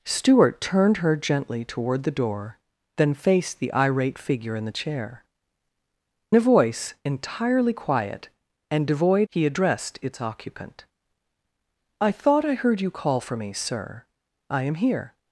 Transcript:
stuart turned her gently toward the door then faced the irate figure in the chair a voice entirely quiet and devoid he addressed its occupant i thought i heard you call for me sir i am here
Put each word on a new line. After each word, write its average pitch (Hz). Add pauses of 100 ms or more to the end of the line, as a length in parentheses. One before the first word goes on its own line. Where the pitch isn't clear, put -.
stuart 240
turned 190
her 165
gently 139
toward 127
the 139
door 107 (400)
then 147
faced 185
the -
irate 135
figure 113
in 110
the 110
chair 123 (1120)
a 233
voice 131
entirely 233
quiet 120 (420)
and 151
devoid 180
he 160
addressed 147
its -
occupant - (1160)
i 208
thought 294
i 294
heard 233
you 190
call 135
for -
me 104
sir 110 (440)
i 135
am 143
here 175 (160)